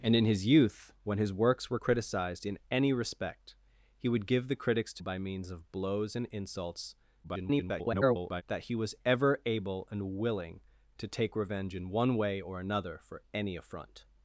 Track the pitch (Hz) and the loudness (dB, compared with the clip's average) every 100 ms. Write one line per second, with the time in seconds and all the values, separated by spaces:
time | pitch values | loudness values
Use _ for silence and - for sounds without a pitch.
0 | 113 117 110 101 101 156 110 - - - | 6 6 6 4 6 6 6 0 -20 -10
1 | 104 104 107 95 117 127 - 120 - 120 | -4 0 0 4 2 2 -2 -2 2 2
2 | - 101 90 90 101 98 - 127 139 127 | 2 -2 -2 -4 -6 -8 -4 2 2 2
3 | 117 - 92 - - - _ _ _ _ | -2 -4 -6 -8 -20 -20 _ _ _ _
4 | 123 120 98 127 127 139 - 117 107 - | 0 0 2 0 0 -2 0 0 -2 -8
5 | 90 92 95 95 90 87 82 95 95 101 | -6 -4 -4 -6 -8 -10 -8 -4 -2 0
6 | 107 120 120 107 95 - 87 - - - | -2 -4 -6 -6 -6 -6 -8 -8 -12 -14
7 | _ _ - 92 92 143 92 92 110 107 | _ _ -8 -6 0 0 0 2 4 6
8 | 131 110 90 90 - 98 - 117 110 - | 4 4 -2 -6 -4 -6 -2 -2 -2 0
9 | 123 127 139 - 120 110 98 95 - 104 | 2 4 4 2 0 -2 -2 -6 -6 -6
10 | 95 95 117 104 85 90 - _ _ - | -4 -2 -2 -2 -6 -12 -20 _ _ -12
11 | 107 - 110 110 98 98 98 92 92 104 | -8 -2 -2 0 -2 -2 -4 -6 -2 2
12 | 123 120 104 98 85 92 95 104 90 80 | 4 4 2 -2 -6 -6 -2 -2 -2 -12
13 | - 80 _ 107 101 87 - 82 - - | -14 -16 _ -4 -2 -4 -8 -14 -14 -20
14 | - _ | -20 _